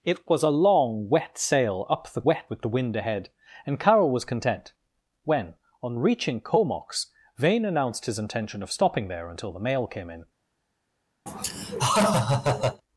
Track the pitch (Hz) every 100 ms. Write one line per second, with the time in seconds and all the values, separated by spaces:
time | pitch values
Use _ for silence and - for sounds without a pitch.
0 | - 160 - 156 156 147 196 185 123 110
1 | 101 160 - - - 143 117 92 - 151
2 | - 123 143 156 - - 110 123 127 110
3 | 110 104 95 _ _ - - 143 196 220
4 | 165 123 - 120 123 98 - _ _ _
5 | _ _ 147 147 85 - _ _ 123 120
6 | 165 240 - 117 - 226 175 87 - -
7 | - _ _ - 151 226 214 160 127 110
8 | - 107 104 117 107 104 95 - 190 -
9 | 95 87 85 87 98 87 117 135 110 107
10 | 85 85 82 _ _ _ _ _ _ _
11 | _ _ - - - - - - - 220
12 | 202 135 113 135 143 117 127 - _